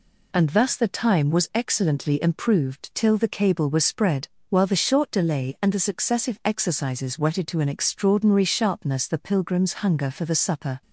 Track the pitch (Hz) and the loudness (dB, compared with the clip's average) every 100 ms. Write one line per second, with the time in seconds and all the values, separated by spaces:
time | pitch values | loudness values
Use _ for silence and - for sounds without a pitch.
0 | _ _ _ 180 156 175 262 - 226 - | _ _ _ 0 4 4 2 0 -2 0
1 | 233 180 147 170 - 233 - - 180 143 | 2 2 2 0 0 -4 -2 -2 0 0
2 | - 143 170 165 - 196 131 135 - - | 0 0 0 0 2 2 0 -6 -12 -2
3 | 220 214 220 - 202 170 147 156 - - | 0 2 0 0 0 2 0 2 0 0
4 | 202 139 - _ _ 190 190 202 - 269 | 0 0 -4 _ _ 0 2 0 2 0
5 | 294 202 170 147 127 - 202 196 - 185 | 0 0 0 0 -2 -2 -2 0 -2 -2
6 | - 240 - 208 208 214 - 156 139 127 | -2 -2 -2 -4 -4 -2 -2 -2 -4 -4
7 | 131 127 151 175 165 165 143 143 - - | -6 -2 -2 0 -4 -2 -2 -2 -4 0
8 | 196 202 208 202 190 - 214 170 139 135 | 2 4 4 4 2 0 -2 -2 -2 -2
9 | - 156 - 196 180 180 185 - 202 151 | -2 -4 0 -2 0 0 0 0 0 0
10 | 139 - 160 165 - 151 139 131 _ | -2 -4 -2 -2 -2 -2 -4 -8 _